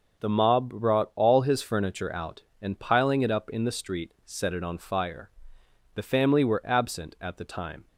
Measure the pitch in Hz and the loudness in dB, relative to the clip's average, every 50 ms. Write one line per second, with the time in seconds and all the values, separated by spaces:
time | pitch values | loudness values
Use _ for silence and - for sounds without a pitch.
0 | _ _ _ _ - 104 104 107 110 113 120 127 131 120 107 104 113 113 107 107 | _ _ _ _ -4 0 2 4 4 4 4 2 2 -2 -8 -2 0 2 2 2
1 | 104 - _ - 107 113 123 131 131 139 139 131 - - 117 104 101 95 92 - | 0 -2 _ 2 4 6 6 6 4 2 0 -2 -2 -2 -2 0 0 -2 -4 -6
2 | 98 85 - 87 82 80 - - _ _ _ _ 104 98 95 _ - - 117 123 | -8 -6 -6 -6 -8 -8 -12 -16 _ _ _ _ -8 -8 -6 _ 0 2 4 4
3 | 131 139 139 139 127 113 110 107 - - - 113 113 120 117 - - - 95 85 | 4 4 2 2 2 0 0 -2 -4 -6 -6 -4 -4 -4 -4 -6 -8 -6 -6 -6
4 | 85 - _ _ _ - - - - 92 87 87 87 85 87 87 - - 98 95 | -6 -8 _ _ _ -16 -8 -4 -4 -4 -4 -4 -6 -6 -8 -8 -8 -4 -4 -2
5 | 90 87 80 62 - _ _ - - - - - _ _ _ _ _ _ _ 107 | -2 -4 -8 -14 -18 _ _ -20 -20 -20 -20 -20 _ _ _ _ _ _ _ -10
6 | 104 - - 131 135 139 143 147 139 117 107 98 - - 123 123 123 117 - - | -4 0 2 2 4 4 4 4 4 2 2 0 0 0 0 0 0 0 -6 -10
7 | 80 - - _ - 90 87 - 87 - - - 87 78 76 69 - _ _ | -12 -12 -14 _ -12 -12 -10 -10 -14 -10 -8 -8 -8 -8 -10 -14 -18 _ _